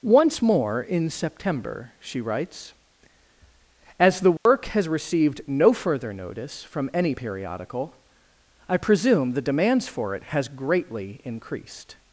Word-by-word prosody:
Once 280 +7 +6
more, 125 - +2
in 165 +2 -2
September, - - -5
she - - -8
writes, - - -6 1.3
"As 185 +1 +6
the 185 -1 +6
work 230 +11 +4
has 205 -5 0
received 160 -2 0
no 140 - +6
further 150 - -3
notice 95 +8 -10
from 140 -4 -5
any 170 -6 +1
periodical, 95 -7 -8 0.7
I 180 - +3
presume 210 - +3
the 140 - -2
demands 195 - +2
for 100 -1 -5
it - - -9
has 140 -4 -3
greatly 135 - -3
increased." 115 -3 -11
155 Hz, 130 wpm, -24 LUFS, 125-190 Hz, 1.3 s, Once